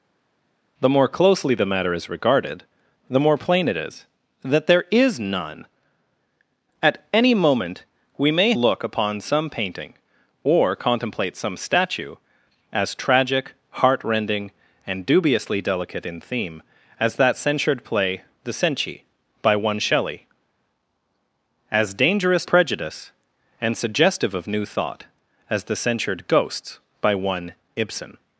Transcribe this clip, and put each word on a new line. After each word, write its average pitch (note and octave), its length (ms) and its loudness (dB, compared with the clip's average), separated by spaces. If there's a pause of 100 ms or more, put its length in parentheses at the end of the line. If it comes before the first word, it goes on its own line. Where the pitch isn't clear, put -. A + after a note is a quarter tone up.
(800)
The C3 80 4
more C3+ 200 4
closely F3 460 2
the G2+ 100 0
matter F#2 300 0
is E2+ 140 -8
regarded, F2+ 560 0 (440)
the B2+ 120 2
more D3+ 160 4
plain F3+ 320 0
it F2+ 80 -4
is, - 280 -10 (380)
that D3 240 0
there F3 240 4
is A#3 280 2
none! E2+ 460 -6 (1160)
At D#3 200 2 (100)
any A#3+ 200 4
moment C3 520 2 (320)
we C#3+ 140 2
may G3 220 2
look A#2+ 280 2
upon G#2 380 -2
some D#3 300 -2
painting, E2+ 440 -8 (500)
or C3 320 2
contemplate G#2+ 600 -2
some F#2+ 200 -6
statue, F2 600 -2 (560)
as G2+ 240 -2
tragic, C3 600 0 (160)
heart C3 340 2
rending, G#2+ 460 -2 (360)
and F#2 180 -6
dubiously C3 560 2
delicate F#2 440 -4
in E2+ 160 -8
theme F2+ 420 -8 (360)
as A#2 180 -2
that B2+ 200 4
censured D3 460 -2
play F#2+ 400 -2 (220)
"The A#2 80 -6
Cenci," - 480 -4 (420)
by G#2+ 140 4
one G#2 220 -2
Shelley; G2+ 500 -2 (1400)
as G#2 240 -2
dangerous F3+ 520 0
prejudice, A2 680 0 (500)
and A2+ 160 -2
suggestive A#2 560 0
of F2+ 140 -4
new G#2 180 -2
thought - 400 -6 (460)
as G#2 140 -2
the G#2+ 100 -4
censured A2 520 -4
"Ghosts," - 520 -2 (200)
by G#2 140 2
one F#2+ 400 -4 (220)
Ibsen. - 420 -8 (220)